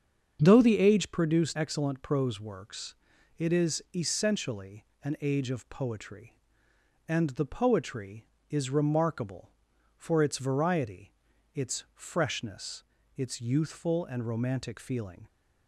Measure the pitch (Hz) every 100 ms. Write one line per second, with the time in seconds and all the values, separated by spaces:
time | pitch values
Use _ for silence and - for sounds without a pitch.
0 | _ _ _ - 156 226 240 196 196 214
1 | - - 160 165 160 151 156 - 143 135
2 | - 143 131 104 107 95 98 - - _
3 | _ _ _ _ 165 175 170 - - 180
4 | 156 - 214 208 - 104 95 104 _ _
5 | 139 151 143 143 127 127 - - 131 107
6 | - 98 107 _ _ _ _ _ _ _
7 | - 165 160 127 147 - 247 208 - 117
8 | 98 110 _ _ _ 147 131 147 147 156
9 | 165 - 107 92 - _ _ _ _ _
10 | - 165 147 - 131 135 165 175 113 92
11 | 95 _ _ _ _ 147 127 - - _
12 | - 180 135 - 110 95 - - _ _
13 | _ - 127 - 120 139 156 - 170 165
14 | 180 123 117 113 123 131 123 110 - 123
15 | 98 85 107 _ _ _